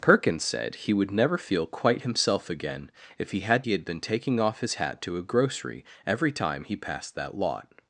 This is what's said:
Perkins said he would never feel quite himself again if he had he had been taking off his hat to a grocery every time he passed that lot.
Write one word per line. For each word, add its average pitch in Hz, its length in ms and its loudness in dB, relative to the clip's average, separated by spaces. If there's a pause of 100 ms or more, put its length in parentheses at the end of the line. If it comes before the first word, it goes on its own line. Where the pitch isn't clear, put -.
Perkins 120 420 6
said 57 300 -4
he - 200 0
would 98 180 4
never 113 260 2
feel 85 300 -2
quite - 340 0
himself 110 480 0
again 71 400 -6 (300)
if - 120 -4
he 98 100 -2
had 113 220 4
he 123 100 -4
had 90 120 0
been 82 160 -6
taking 117 400 -2
off 110 220 0
his - 140 -4
hat 71 260 -4
to 87 160 -4
a 90 60 -4
grocery 107 600 0 (220)
every 135 260 0
time 76 320 -4
he 101 120 -4
passed - 400 -8
that 69 200 -8
lot. 78 360 -4 (200)